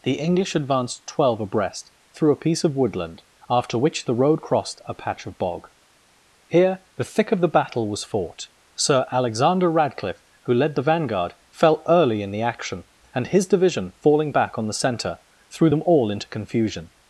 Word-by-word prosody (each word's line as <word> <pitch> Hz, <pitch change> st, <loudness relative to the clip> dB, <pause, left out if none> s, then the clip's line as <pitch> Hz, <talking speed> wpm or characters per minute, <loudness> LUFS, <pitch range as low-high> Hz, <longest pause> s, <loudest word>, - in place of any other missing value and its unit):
The 130 Hz, +2 st, -1 dB
English 180 Hz, +4 st, 0 dB
advanced 130 Hz, -5 st, -2 dB
twelve 115 Hz, -2 st, +1 dB
abreast, 105 Hz, -3 st, -4 dB, 0.2 s
through 155 Hz, -2 st, +4 dB
a 135 Hz, -, -3 dB
piece 160 Hz, 0 st, 0 dB
of 170 Hz, -6 st, +1 dB
woodland, 95 Hz, -11 st, -2 dB, 0.3 s
after 120 Hz, 0 st, +1 dB
which 155 Hz, +6 st, 0 dB
the 125 Hz, -, 0 dB
road 145 Hz, +6 st, +3 dB
crossed -, -, -2 dB
a -, -, -7 dB
patch -, -, -8 dB
of -, -, -13 dB
bog. -, -, -5 dB, 0.8 s
Here 185 Hz, +3 st, +3 dB
the -, -, -3 dB
thick 220 Hz, 0 st, -1 dB
of 190 Hz, -, +1 dB
the 175 Hz, -, +4 dB
battle 130 Hz, -8 st, +1 dB
was 105 Hz, -, -4 dB
fought. -, -, -6 dB, 0.3 s
Sir 130 Hz, -4 st, +3 dB
Alexander 125 Hz, +9 st, +2 dB
Radcliffe, 160 Hz, -3 st, -1 dB, 0.2 s
who 125 Hz, -, +2 dB
led 150 Hz, +5 st, +1 dB
the -, -, +1 dB
vanguard, 145 Hz, -, 0 dB, 0.2 s
fell 155 Hz, -1 st, +3 dB
early 155 Hz, -11 st, +4 dB
in 100 Hz, 0 st, -7 dB
the 105 Hz, +2 st, -4 dB
action, 120 Hz, 0 st, -5 dB, 0.3 s
and 125 Hz, -2 st, -2 dB
his 190 Hz, +1 st, +3 dB
division 185 Hz, -, +2 dB
falling 150 Hz, -1 st, +3 dB
back -, -, +1 dB
on 110 Hz, -2 st, -4 dB
the 105 Hz, -, -5 dB
centre 125 Hz, -6 st, -2 dB, 0.3 s
threw 165 Hz, -, +3 dB
them 150 Hz, 0 st, +2 dB
all 155 Hz, -11 st, +5 dB
into 105 Hz, +2 st, -6 dB
confusion. 105 Hz, -6 st, -4 dB
140 Hz, 180 wpm, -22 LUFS, 115-165 Hz, 0.8 s, all